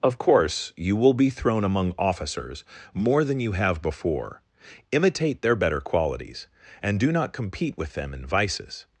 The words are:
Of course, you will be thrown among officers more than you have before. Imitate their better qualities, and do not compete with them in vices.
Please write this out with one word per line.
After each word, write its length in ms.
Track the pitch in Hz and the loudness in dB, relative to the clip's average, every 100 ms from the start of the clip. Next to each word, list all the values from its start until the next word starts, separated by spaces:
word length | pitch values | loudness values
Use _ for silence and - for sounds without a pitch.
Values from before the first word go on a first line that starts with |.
Of 140 | 131 123 | 2 2
course, 560 | - 135 76 - - | 6 6 4 -2 -10
you 200 | - 87 | -4 -2
will 180 | 104 127 | 4 4
be 160 | 123 135 | 6 2
thrown 340 | - 123 110 | 2 0 2
among 300 | 98 98 90 87 | 2 2 0 0
officers 640 | 95 90 73 - 64 64 - - - | -2 0 -6 -8 -10 -14 -16 -20 -12
more 300 | 92 113 143 | -2 2 2
than 160 | 143 135 | 2 -2
you 120 | 113 | -2
have 320 | 92 98 82 | 0 0 0
before. 580 | 78 - 87 69 53 - _ _ - - _ | -4 -4 -2 -2 -6 -14 _ _ -20 -20 _
Imitate 500 | 143 185 - 156 127 | 2 2 2 -2 0
their 140 | 117 | 0
better 240 | 113 87 76 | 2 2 0
qualities, 680 | - 85 78 64 62 - - _ - - | 0 0 0 -2 -10 -16 -20 _ -20 -6
and 180 | 101 104 | -2 0
do 120 | 131 | 2
not 220 | 170 139 | 2 -2
compete 440 | - 104 - 160 - | -4 -8 -4 -6 -4
with 160 | 78 | -8
them 180 | 78 71 | -6 -8
in 120 | 65 | -10
vices. 600 | 64 92 104 - - - - _ | -2 0 0 -4 -10 -16 -18 _